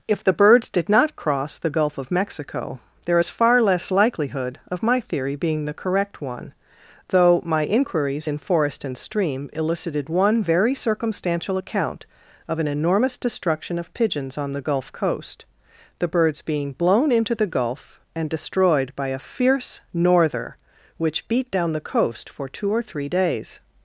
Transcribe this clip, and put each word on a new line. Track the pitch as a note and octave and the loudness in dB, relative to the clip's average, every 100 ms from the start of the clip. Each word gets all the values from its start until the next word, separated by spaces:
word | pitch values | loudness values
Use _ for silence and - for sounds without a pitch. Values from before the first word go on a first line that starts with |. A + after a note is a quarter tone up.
| - | -2
If | G3+ | 0
the | - | 0
birds | E3+ G3+ A#3+ - | 4 6 6 4
did | F#3 E3 | -2 4
not | G#3 D#4 | 2 2
cross | - D#3+ C#3 D3 - | -2 -2 -2 -4 -4
the | D#3+ | -2
Gulf | D#3 D3+ - | 0 0 -2
of | C3 | -2
Mexico | F3 G3+ - C#3 C#3 - C3 _ _ | -2 -2 -6 -8 -8 -8 -10 _ _
there | - E3+ | 0 2
is | E3+ | 0
far | - A#3 B3 | 2 4 4
less | G#3+ F3+ - | 4 0 0
likelihood | F#3+ A3+ - C#3+ C3+ B2+ B2+ _ | 2 2 0 -4 -2 -4 -6 _
of | F3+ | -2
my | A3 B3 | 0 0
theory | - D3 C3+ C#3+ | -2 -4 -2 -2
being | E3 D#3 D3 | -2 -2 -4
the | |
correct | D3 F#3 F#3+ G3+ - | -6 -2 -2 -2 -6
one, | C3+ B2 C#3 _ _ _ - - - | -8 -8 -12 _ _ _ -20 -20 0
though | F#3 F3 F3 | 4 6 4
my | E3 D#3 D3+ | 2 0 2
inquiries | A3 C#4 D#3 C#3+ C#3+ D3+ | 0 2 0 0 -2 -4
in | D3 | -6
Forest | - E3+ D3 - | 0 2 2 -2
and | C#3 | -8
Stream | B2+ - G#3+ F3+ C3+ C#3+ | -8 -4 -2 -2 -2 -6
elicited | - D#3+ E3+ D#3+ D3 D3 | -4 -2 -2 -2 -4 -2
one | F3 G3+ A3+ | 2 2 2
very | E3+ E3 A3+ | 2 2 2
circumstantial | C4+ A#3 G#3+ A3+ - F3+ E3+ - F#3+ | 0 -2 -2 -4 -4 -2 -2 -2 -4
account | F#3 G#3 D#3 - - _ _ - - | -2 -2 -2 -6 -16 _ _ -20 -6
of | D#3+ | -2
an | D3+ | -2
enormous | D3 E3 G3 B3+ - | 0 2 2 0 -2
destruction | B3 - F3+ D#3 - E3+ | -6 -2 -2 -2 -4 -6
of | E3+ | -6
pigeons | - A3 D3 C3+ D3 | -2 -2 -2 -6 -6
on | C#3+ | -4
the | C#3 | -4
Gulf | C#3+ C#3 - | -2 -2 -4
Coast, | - F#3 B2+ - - - _ _ - - _ | -4 -4 -2 -8 -18 -20 _ _ -20 -20 _
the | E3+ | -2
birds | F3+ D#3+ D3+ | 2 2 0
being | - D3+ C#3+ | -4 -2 -4
blown | C#3 F3 G#3 D4 | 0 2 4 4
into | A#3 A3+ | 2 0
the | A3+ G3+ | -2 0
Gulf | D3+ A#2+ C3+ - _ _ | 0 -2 -4 -12 _ _
and | E3 D#3 | -6 -4
destroyed | D#3+ - F#3+ F#3 D3 C3 - | -4 -4 2 4 2 0 -6
by | C3+ | -6
a | C3 - | -6 -8
fierce | - B3+ C4+ - - _ | 0 2 2 -4 -12 _
"norther" | E3+ F3 F3+ D#3+ A#2 A#2+ - _ _ _ _ | 0 4 4 4 0 -8 -14 _ _ _ _
which | D#3+ - _ | -2 -2 _
beat | A#3+ B3+ | -2 0
down | F#3+ E3+ | -2 0
the | D#3 | -2
coast | - B3+ C#3+ A2+ - | -2 0 0 -2 -16
for | - C3+ | -10 -10
two | - G3+ | -4 -2
or | A3 | -2
three | A#3 D3+ C#3+ | -4 -6 -2
days. | F3+ F3+ A#2 - - _ _ | 0 0 -2 -6 -16 _ _